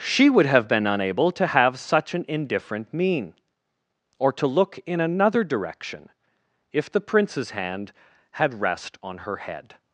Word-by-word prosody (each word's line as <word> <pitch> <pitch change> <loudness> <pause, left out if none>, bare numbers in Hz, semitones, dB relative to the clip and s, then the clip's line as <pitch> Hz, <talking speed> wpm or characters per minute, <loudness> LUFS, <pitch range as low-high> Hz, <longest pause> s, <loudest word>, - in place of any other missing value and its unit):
She 275 +2 +6
would 225 - +6
have 130 -5 +4
been 105 -1 +2
unable 100 - +1
to 185 +1 0
have 130 -6 +4
such 155 +5 0
an 175 - -3
indifferent 125 -7 -5
mien, 165 - -1 0.8
or 135 +1 +2
to 145 +2 -1
look 190 +8 +1
in 175 0 -3
another 195 +8 +2
direction 155 - -7 0.6
if 150 -1 -2
the 205 - 0
prince's 195 - 0
hand 95 -1 -7 0.4
had - - -1
rest - - -3
on - - -11
her - - -7
head. - - -12
150 Hz, 155 wpm, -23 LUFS, 110-180 Hz, 0.8 s, She